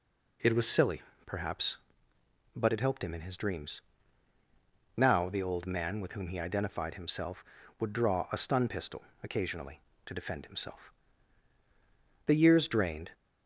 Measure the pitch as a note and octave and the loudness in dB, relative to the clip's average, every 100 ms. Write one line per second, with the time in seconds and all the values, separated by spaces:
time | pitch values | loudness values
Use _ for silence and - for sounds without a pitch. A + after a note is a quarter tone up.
0 | _ _ _ _ A#2 A#2 - - B2 D#2+ | _ _ _ _ 2 4 4 4 4 0
1 | - _ - F2 D#2+ - - - _ _ | -10 _ -10 -6 -6 -4 -6 -6 _ _
2 | _ _ _ _ _ - A2+ A2 C3 - | _ _ _ _ _ -2 0 2 -2 -2
3 | F2+ E2 E2+ F#2 G#2 E2+ D2 - _ _ | -6 -6 -8 -4 -4 -4 -8 -14 _ _
4 | _ _ _ _ _ _ _ _ _ - | _ _ _ _ _ _ _ _ _ 2
5 | C3 F#2+ F2+ G2 F#2 F2+ F2+ F2+ E2+ G#2 | 4 4 2 -2 -2 -2 -2 -4 -4 -4
6 | F#2 G2+ F2 F2+ E2+ G2+ G#2 - D#2+ - | -6 -6 -6 -6 -2 -2 -2 -2 -6 -6
7 | E2+ - E2+ F2+ - - - _ A2 A2 | -6 -4 -6 -8 -16 -20 -20 _ -4 2
8 | A#2 F#2 E2+ - - C3 A#2+ F2+ - - | 2 2 0 -2 0 2 0 -2 -6 -8
9 | - _ - A2+ F2+ F2 C#2+ - _ _ | -16 _ -6 -4 -4 -6 -10 -14 _ _
10 | - F2+ - D#2 - G2 - - - _ | -10 -8 -6 -8 -8 -8 -8 -12 -20 _
11 | _ _ _ _ _ _ _ _ _ _ | _ _ _ _ _ _ _ _ _ _
12 | _ _ - D3+ E3 E3 D3 A2+ F2+ D#2 | _ _ 2 6 8 8 4 0 0 -2
13 | - - _ _ | -10 -16 _ _